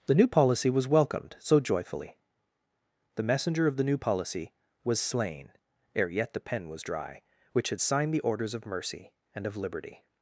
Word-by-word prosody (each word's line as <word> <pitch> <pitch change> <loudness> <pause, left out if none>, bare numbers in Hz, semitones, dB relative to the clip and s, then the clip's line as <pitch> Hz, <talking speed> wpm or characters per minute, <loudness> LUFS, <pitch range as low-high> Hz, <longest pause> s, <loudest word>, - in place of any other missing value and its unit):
The 135 - +5
new 220 - +9
policy 130 - +5
was 130 0 +2
welcomed 150 0 +3
so 155 -1 +5
joyfully; 95 -10 -4 1.0
the 110 +1 -3
messenger 160 +5 +2
of 140 -3 0
the 135 - +2
new 140 +1 +1
policy 90 -8 -2 0.3
was 120 -2 +1
slain 95 - -2 0.4
ere - - +2
yet - - -2
the - - -4
pen 85 - -6
was 80 0 -9
dry - - -7 0.3
which - - +1
had - - -4
signed 150 +3 +2
the 155 - +2
orders 110 -4 -2
of 115 -2 -7
mercy 95 -4 -7 0.2
and 105 0 -6
of 105 0 -7
liberty. 100 - -8
125 Hz, 180 wpm, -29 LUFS, 105-145 Hz, 1.0 s, new